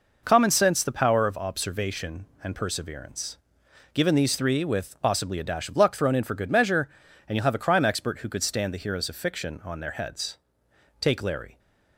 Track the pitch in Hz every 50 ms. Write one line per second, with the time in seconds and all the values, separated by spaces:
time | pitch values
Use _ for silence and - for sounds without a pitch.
0 | _ _ _ _ _ - 226 233 233 208 - - 196 190 170 - - 139 - -
1 | 131 120 113 113 110 104 98 - 95 95 92 - - 101 87 104 101 98 95 -
2 | - 82 80 87 98 _ _ _ - 95 98 - 110 90 - - 80 80 78 69
3 | 64 - - - - - - _ _ _ _ _ _ _ _ - - _ _ 139
4 | 151 180 160 143 143 131 - - 131 131 131 143 175 165 113 95 92 - - _
5 | - 120 101 - 101 90 95 85 76 - 85 80 - - 85 151 202 190 - -
6 | 156 131 131 127 117 - 104 - 98 - 170 226 240 196 190 160 143 _ _ -
7 | _ _ - - _ - 107 110 104 135 113 110 - - 175 190 143 107 101 -
8 | - 120 - - - 107 - 98 - - - 110 104 98 90 92 - 104 95 90
9 | 87 - - - - 87 - - - 82 78 - - 92 85 82 80 76 - -
10 | 85 - - - - - - _ _ _ _ _ _ _ _ _ _ _ _ _
11 | - 151 123 - - 98 78 65 57 - - _ _ _ _ _ _ _ _